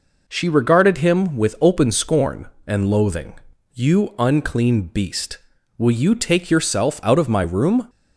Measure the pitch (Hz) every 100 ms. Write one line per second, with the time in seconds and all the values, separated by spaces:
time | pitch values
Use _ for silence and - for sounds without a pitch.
0 | _ _ _ - 175 151 120 170 196 175
1 | 170 180 190 131 107 - 165 175 131 101
2 | - 156 131 64 - - - 101 98 104
3 | 104 87 - - - _ _ 120 127 185
4 | 208 - 123 147 - 120 120 117 87 107
5 | 95 - - - _ _ _ - 120 117
6 | 160 233 - 175 - 165 - 101 123 -
7 | 104 139 131 107 85 90 147 247 - _
8 | _